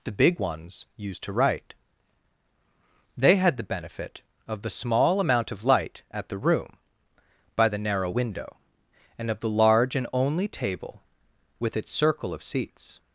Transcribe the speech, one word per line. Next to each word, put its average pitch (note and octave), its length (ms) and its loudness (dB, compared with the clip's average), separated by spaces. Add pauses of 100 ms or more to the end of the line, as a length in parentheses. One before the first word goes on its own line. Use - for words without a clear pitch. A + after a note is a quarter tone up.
The A#2+ 80 -6
big B2+ 300 2
ones E2+ 460 -6 (100)
used G2+ 300 -8
to G2 80 -8
write. A2 420 0 (1400)
They C#3 180 6
had F#3 220 2
the A#2 60 -6
benefit F2 580 -8 (260)
of G#2+ 140 -6
the A2+ 80 -4
small C3 500 2
amount B2+ 320 0
of G#2 140 -8
light A#2 380 2 (100)
at G#2 160 -6
the G2 100 -6
room, B2 400 -2 (800)
by A2+ 120 4
the G#2 100 0
narrow G2+ 320 0
window, A2 500 -4 (600)
and A#2 120 -4
of G#2+ 100 -4
the A2+ 80 -2
large A2 480 4
and B2+ 160 0
only D3 360 0
table - 540 -6 (560)
with A#2 180 -2
its G#2+ 140 -4
circle C3+ 440 0
of D#2 80 -8
seats. - 580 -6 (140)